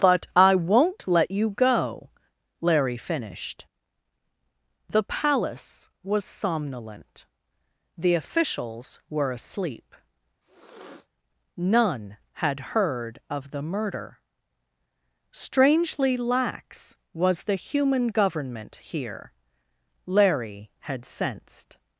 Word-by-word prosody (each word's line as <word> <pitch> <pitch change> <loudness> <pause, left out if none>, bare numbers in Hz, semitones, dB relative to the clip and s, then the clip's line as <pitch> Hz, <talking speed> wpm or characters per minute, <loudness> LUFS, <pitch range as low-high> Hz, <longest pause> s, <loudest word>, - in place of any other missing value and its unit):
"But 180 -2 +6
I 190 +1 +9
won't 230 - +3
let 170 -2 +4
you 210 +3 0
go," 255 +5 +1 0.5
Larry 150 -8 +2
finished. 120 - -6 1.2
The 215 0 +3
palace 290 +7 -2
was 200 +1 -1
somnolent; 135 - -6 0.7
the 175 +1 +3
officials 140 - -2
were 145 -3 0
asleep: 130 - -6 1.6
none 175 - +1 0.2
had 140 -4 -3
heard 125 - -1
of 140 -1 -6
the 145 - -5
murder. 200 +7 -5 1.1
Strangely 275 -1 +3
lax 245 +1 -3 0.2
was 180 +1 +1
the 200 -2 0
human 270 - +1
government 155 - -1
here. - - -8 0.7
Larry 125 - +2 0.2
had 130 -3 -5
sensed - - -7
180 Hz, 85 wpm, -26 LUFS, 135-220 Hz, 1.6 s, I